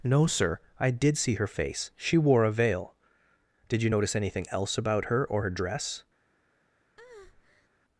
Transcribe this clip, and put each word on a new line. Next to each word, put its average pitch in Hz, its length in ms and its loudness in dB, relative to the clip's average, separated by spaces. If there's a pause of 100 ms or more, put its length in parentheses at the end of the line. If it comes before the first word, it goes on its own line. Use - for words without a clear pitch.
"No, 139 240 4
sir. 85 340 0 (180)
I 131 120 0
did 143 280 2
see 117 160 -2
her 101 140 -2
face. - 480 -6
She - 220 0
wore 135 260 6
a 110 80 2
veil." 107 420 0 (760)
"Did 110 140 0
you 113 80 2
notice 104 280 2
anything 98 340 -4
else - 280 -4
about 110 280 -2
her 127 200 -2
or 107 180 -2
her 101 80 -2
dress?" 92 540 -6 (2000)